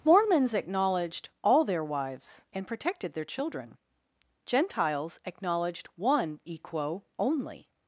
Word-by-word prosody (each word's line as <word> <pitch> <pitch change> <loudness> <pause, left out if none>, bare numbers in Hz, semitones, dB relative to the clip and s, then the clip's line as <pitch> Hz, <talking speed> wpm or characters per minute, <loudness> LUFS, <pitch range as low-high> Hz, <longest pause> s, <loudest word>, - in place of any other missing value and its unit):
Mormons 320 - +7
acknowledged 190 -3 0
all 300 +5 +7
their 175 - -1
wives 140 -3 -5
and 190 0 -5
protected 230 - -3
their 155 - -4
children; 275 - -6 0.7
Gentiles 165 - +1
acknowledged 175 -2 -3
one 185 - +2
equo 165 +1 -5 0.2
only. 280 0 -1
185 Hz, 105 wpm, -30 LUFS, 160-265 Hz, 0.7 s, Mormons